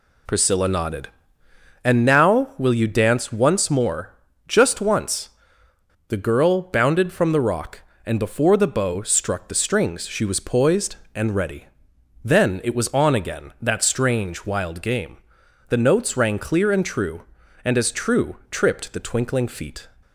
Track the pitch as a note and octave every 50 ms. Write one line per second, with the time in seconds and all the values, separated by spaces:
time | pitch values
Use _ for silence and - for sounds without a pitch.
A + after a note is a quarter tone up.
0 | _ _ _ _ _ - G#2+ G2 - - G2 F#2 F#2+ F#2 F#2+ F2 E2 D#2+ D#2 C#2+
1 | C2+ - _ _ _ _ _ _ _ - - _ - - _ _ _ B2 B2 A#2+
2 | A#2 B2+ C#3 C#3+ D#3 F3+ G#3+ B3+ C4+ C4+ - - C3 B2+ A#2+ A#2 A2+ A2 G2+ A#2
3 | A2 A2+ A#2+ B2 - - A#2+ G#2 A#2+ D3 F3+ G3 - - D3+ C3 A#2+ G2+ D#2+ D#2+
4 | F2+ - _ _ _ _ _ _ _ - - - B3+ - - - G3+ G#3 G#3+ D#3+
5 | D2 - - - - - _ _ _ _ _ _ _ _ _ _ _ _ _ _
6 | _ _ A2+ G2+ F#2+ A2 A2+ B2 D3+ F3 F#3 F#3 F3+ - - A#2 A#2 C#3 D#3+ F3+
7 | F#3+ F3 - - F3 E3 D#3 D3+ B2 G#2+ F2+ D#2 D2+ - - - - _ _ _
8 | _ - A#2 G#2 A2 G#2 - - C#3+ F3 G3+ G3+ G3+ D#3 B2 A2 G2 F#2 F2 F#2+
9 | - - - - - - F#2 F2 - - F#2 - - - F#3+ G#3+ F#3 G2+ E2+ F2
10 | - - - - A2+ G2 F#2+ - - - - B2 C3+ D#3 F3 G3+ G3 - - -
11 | - - _ G#2+ A2 A2+ G2+ G2 F2+ D2 C#2+ D2 - - _ _ _ _ _ _
12 | _ _ _ - - A2 D3+ G#3 G3+ A2+ F#2 F#2 - A#2+ A#2+ A#2+ A2+ - - C3
13 | D3+ D#3 C#3 A2 E2+ D#2+ D#2 D2+ D2 C#2+ - _ A#2 A#2 A2 G#2+ - - - -
14 | C3 B2+ A#2+ A2+ G2+ F2+ E2+ - - G#2 G2+ G2+ F#2 E2 E2 F2 - A2 B2 A#2
15 | E2+ - - - _ _ _ _ _ _ _ _ _ _ A#2+ A#2+ A#2 C3 F3 A#3+
16 | A#3+ - - C3 A#2+ A2 G#2 G2+ - - D#3 E3+ G3+ G#3 G3+ F#3+ F3+ - - A#2+
17 | G2+ D#2+ D#2 E2+ - - - _ _ _ _ - _ B2 B2 A#2+ A2+ - - -
18 | - - B3 G3+ G2+ - - - - _ - - - D#3+ - - - - - F2
19 | - - - A#2 A#2+ - - C3 B2 A2+ - - D#2 C#2+ - - - - _ -
20 | _ _